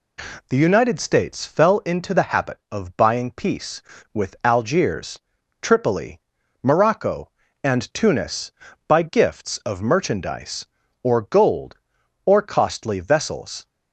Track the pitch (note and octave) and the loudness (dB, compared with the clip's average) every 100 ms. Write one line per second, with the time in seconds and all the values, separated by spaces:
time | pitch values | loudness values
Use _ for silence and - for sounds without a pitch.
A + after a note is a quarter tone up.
0 | _ - - - _ C3 E3 G3+ B3 E3+ | _ -18 -16 -18 _ 2 4 4 2 -2
1 | - C#3+ F2+ - - - E3 G3+ E3+ F3 | 0 0 0 -8 -8 2 4 4 0 -6
2 | F3 F3+ - G2 - - _ G#2 F2+ - | 0 -2 0 -2 -2 -14 _ -10 -10 2
3 | A2 A#2+ B2 - G3 A#2+ - - _ - | 2 2 -6 -6 -4 -4 -8 -16 _ -20
4 | _ G#2+ G2 - A#2+ A#2+ A2 D#3+ B2+ C#2+ | _ -6 -6 -2 2 2 2 0 0 -2
5 | - - _ _ _ _ - A3+ C3+ F#2 | -10 -18 _ _ _ _ 2 2 2 -2
6 | B1 - _ _ _ _ B2 D#3+ G#3+ - | -6 -16 _ _ _ _ 2 4 4 2
7 | G2+ D2 C#2+ _ _ _ C#3 B2+ - - | -4 -6 -10 _ _ _ -2 -2 -2 0
8 | A3 B2+ D2+ - - _ - _ _ D#3 | 2 2 -2 -10 -12 _ -20 _ _ 2
9 | D#3+ A#3+ A2+ - - - A2+ F#2 A2 F#3 | 2 0 0 -2 -14 -10 -8 -6 0 -2
10 | - G#2+ E2 B1+ - - - _ _ _ | 0 -6 -6 -10 -10 -14 -14 _ _ _
11 | B2+ A#2 G2+ F#3 G3 E2 C2 - _ _ | 0 0 2 2 2 0 -8 -20 _ _
12 | _ _ - G3+ G3+ - G2+ - A2 G2 | _ _ 2 2 2 0 0 -2 -6 -6
13 | F2 D#3 - - D2+ - - _ _ | 0 0 0 -10 -10 -16 -18 _ _